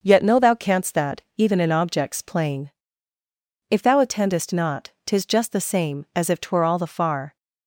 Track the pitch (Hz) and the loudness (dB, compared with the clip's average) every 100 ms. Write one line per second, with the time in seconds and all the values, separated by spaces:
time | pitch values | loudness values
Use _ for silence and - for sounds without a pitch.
0 | 190 196 202 247 247 233 - 185 - 165 | 6 6 6 4 4 2 0 -2 0 -4
1 | 143 - _ - 214 190 170 160 170 165 | -4 -8 _ -2 0 2 2 0 0 -2
2 | 135 - - 180 156 139 143 _ _ _ | -4 -8 -6 -4 -4 -4 -10 _ _ _
3 | _ _ _ _ _ _ _ 214 247 277 | _ _ _ _ _ _ _ 0 2 2
4 | 254 - 196 175 - 175 165 139 - _ | 2 0 -2 -2 -2 -4 -4 -6 -12 _
5 | - 202 - 214 233 196 - 185 160 143 | -4 -4 0 -2 0 -4 -2 -2 -2 -6
6 | - 175 170 170 - 180 165 170 170 - | -6 -4 -2 -4 -2 0 0 -2 -4 -4
7 | 165 143 143 _ _ _ | -4 -4 -8 _ _ _